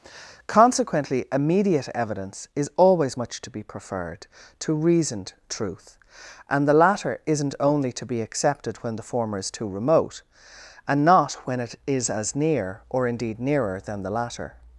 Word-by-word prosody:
Consequently 210 - +4
immediate 155 +2 +2
evidence 100 -4 -6
is 145 0 -2
always 170 -8 +5
much 120 -1 -7
to - - -12
be 105 0 -11
preferred 95 -5 -10 0.3
to 160 - -2
reasoned 155 - +1
truth, - - -8 0.5
and 140 +1 +2
the 145 - +6
latter 175 +6 +4
isn't 150 -2 -1
only 140 -3 +2
to - - -9
be 120 -3 -4
accepted 140 +2 -2
when 115 -2 -7
the 110 - -11
former 110 -3 -3
is 95 - -5
too 115 - -7
remote, 115 +12 +1 0.7
and 140 +2 +2
not 175 -4 +6
when 125 -2 -3
it 120 -2 -7
is 135 -5 0
as 105 +4 -3
near 145 -11 -1
or 130 -1 0
indeed 120 -1 -5
nearer 130 -8 -1
than 100 0 -9
the 95 - -6
latter. 120 - -6
130 Hz, 160 wpm, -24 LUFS, 110-150 Hz, 0.7 s, the